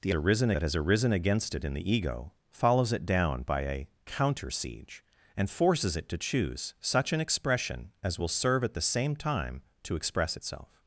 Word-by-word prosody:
The - - +1
arisen 105 +9 +3
that 100 - 0
has 80 -2 0
arisen 105 +9 +3
against 100 +4 +1
it - - -5
in 70 - -3
the 85 +9 -3
ego 105 - -2 0.2
follows 120 0 +3
it 115 - -2
down 85 - +1
by 70 0 -1
a 70 0 -5 0.2
"counter 140 -1 -1
siege" - - -6 0.4
and 100 0 0
forces 160 - +3
it 80 - -7
to - - -4
choose - - -2
such 130 +5 +2
an 160 - +1
expression 125 - 0
as 90 -3 -2
will 85 - -2
serve 130 +10 +2
at 115 - -2
the 85 - -5
same 120 - +2
time 70 - -3 0.2
to - - -3
express - - -1
itself. - - -9
100 Hz, 195 wpm, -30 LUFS, 80-125 Hz, 0.4 s, arisen